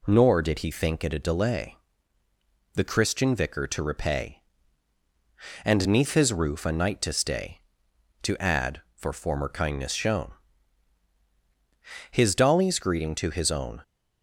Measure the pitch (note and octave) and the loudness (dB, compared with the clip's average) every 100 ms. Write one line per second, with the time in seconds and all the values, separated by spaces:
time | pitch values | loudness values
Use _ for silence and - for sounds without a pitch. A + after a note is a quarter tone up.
0 | - G#2+ B2 F2 D#2 D2+ E2 - D#2+ D#2+ | 4 6 6 4 2 -2 -4 -2 -2 -2
1 | D#2+ D2 E2+ E2 A2 G2 A#1+ - _ _ | -4 -2 -2 0 -2 -4 -8 -16 _ _
2 | _ _ _ _ _ _ _ - F#2+ - | _ _ _ _ _ _ _ -4 0 2
3 | A2 - C3 A#2+ D#2 - C#2 - D2 D2 | 0 2 0 2 -2 -2 -6 -4 -4 -4
4 | - C#2 A1+ - _ _ _ _ _ _ | -2 -2 -6 -14 _ _ _ _ _ _
5 | _ _ _ _ - - A2 G#2+ F#2 A2 | _ _ _ _ -20 -6 2 4 6 4
6 | C#3+ D#3+ C3+ F2+ D#2 D#2 E2+ D#2+ F#2 - | 4 2 2 2 -2 -2 -4 0 -2 -2
7 | - - - C2 - E2 _ _ _ _ | -6 -4 -4 -4 -8 -16 _ _ _ _
8 | _ _ - - F#2 D2 B1+ - _ _ | _ _ -6 -2 0 0 -2 -8 _ _
9 | D2+ - F2 C#2+ C#2+ - D#2 C#2+ C2+ - | -8 -6 -4 -4 -4 -4 -4 -4 -6 -4
10 | A2 G#2 - - _ _ _ _ _ _ | -2 -2 -6 -16 _ _ _ _ _ _
11 | _ _ _ _ _ _ _ _ - - | _ _ _ _ _ _ _ _ -20 -20
12 | - - A2+ F2 C3+ E3+ F#3 F3 F#2 E2 | -4 2 2 6 4 6 2 0 -2 0
13 | D#2 D#2 E2+ E2+ D#2 D2+ B1+ A1+ - _ | -2 -2 -4 -2 -2 -2 -6 -12 -20 _
14 | _ _ | _ _